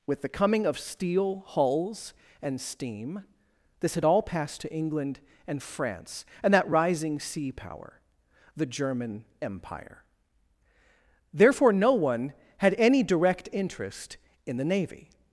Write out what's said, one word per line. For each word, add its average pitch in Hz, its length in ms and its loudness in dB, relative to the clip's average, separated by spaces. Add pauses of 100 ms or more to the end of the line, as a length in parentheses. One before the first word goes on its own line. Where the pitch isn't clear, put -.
With 143 140 -2
the 135 80 -6
coming 208 360 0
of 151 140 0
steel 190 640 -4
hulls 165 680 -2 (280)
and 135 180 -6
steam 127 640 -10 (580)
this 165 140 -2
had 160 100 -2
all 175 160 4
passed 160 400 -8
to - 100 -10
England 151 480 -4 (280)
and 147 160 -6
France, - 600 -8 (200)
and 196 100 4
that 185 180 4
rising 160 480 2
sea 139 360 -8
power, - 480 -16 (560)
the 151 80 -2
German 120 580 -4 (180)
Empire. 95 640 -10 (1300)
Therefore, 240 380 8
no 202 220 4
one 139 400 0 (240)
had 196 200 4
any 233 280 6
direct 175 480 2
interest - 640 -6 (280)
in 127 120 -4
the 131 80 -2
navy. 165 460 -2 (220)